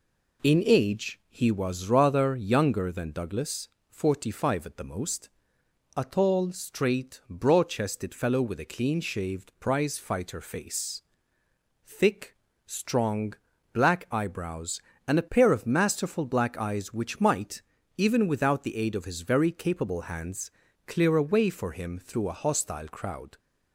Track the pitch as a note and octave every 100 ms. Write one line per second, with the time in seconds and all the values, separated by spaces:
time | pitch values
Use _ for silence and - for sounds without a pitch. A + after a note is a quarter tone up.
0 | _ _ _ _ C#3 D#3 G#3+ A3 G#2 G#2
1 | - - _ - A#2+ G2 F#2 F2+ F#2 B2
2 | C#3+ C#3 C3+ C3 G2 B2 D#3 A2 F#2 F2+
3 | E2 D#2+ E2+ G2+ D3+ - - _ _ -
4 | D#3 C#3 A#2 - D3+ F#2+ D2+ - C2+ D#2+
5 | D3 - - _ _ _ _ _ _ -
6 | - - F#3+ F#3 F#3 F3+ - - C3 B2+
7 | C3 - - F2 B2+ F3 E3+ - G2+ -
8 | F#2+ - B2 B2+ A#2+ D#2+ D#2 - B2+ E3
9 | - A2 F#2+ F#2+ - _ - C#3 D3 -
10 | - F#2+ F2+ F2+ - F2+ - - - -
11 | _ _ _ _ _ _ _ _ _ -
12 | G3 G#3 - _ _ _ - - - B2+
13 | A2 G#2+ G#2+ - _ _ _ A#2 C#3+ F3+
14 | - A2 G2+ F#2 E2+ E2 E2 - _ _
15 | - D3+ - A#3+ B3 B2+ A#2 C#3+ G3+ -
16 | F#3 - C3+ B2 A#2+ - G#2 G#2 G2 A2
17 | A#2 - G#3 G#2+ G#2+ - _ _ _ -
18 | G#3 A#3+ G3+ C#3+ C#3 C#3+ - A2 A2 G2+
19 | G2 E2+ E2+ C3 E3 E3 E3+ F3+ A2 F2
20 | - E2 E2+ F#2+ - _ _ _ - -
21 | E3 D#3+ D3 G#3 G#3+ - F#2 F2+ F2 F2+
22 | - A#2+ G2 F2+ D3 D3+ - D2+ D#2 -
23 | G2+ D2 C#2 - _ _ _